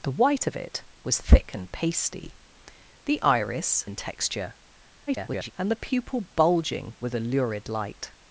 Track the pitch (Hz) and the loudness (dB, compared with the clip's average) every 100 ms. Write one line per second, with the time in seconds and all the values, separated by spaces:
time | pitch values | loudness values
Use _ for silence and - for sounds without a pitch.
0 | 139 143 262 285 - - - - - - | -4 2 2 4 -2 -4 -10 -12 -14 -10
1 | 135 - - - - 101 90 - 165 - | -4 -4 8 8 8 -10 -8 -4 -2 -2
2 | - - - - - - - - - - | -6 -8 -14 -18 -20 -20 -20 -20 -20 -12
3 | - 294 143 123 107 120 - - - 98 | -4 0 2 2 0 -4 -2 -4 -4 -10
4 | - - - 107 92 - - - - - | -10 -6 -4 -4 -6 -10 -20 -20 -20 -14
5 | - 262 95 107 - - 190 226 - 254 | -6 -4 -4 -6 -6 -4 -2 -2 -2 -4
6 | - 254 190 - 160 175 160 - 98 - | -2 -6 -4 4 4 4 0 -6 -8 -6
7 | 120 117 117 135 123 104 110 110 101 - | -4 -2 0 0 0 -4 -4 -6 -6 -10
8 | - - - | -16 -16 -20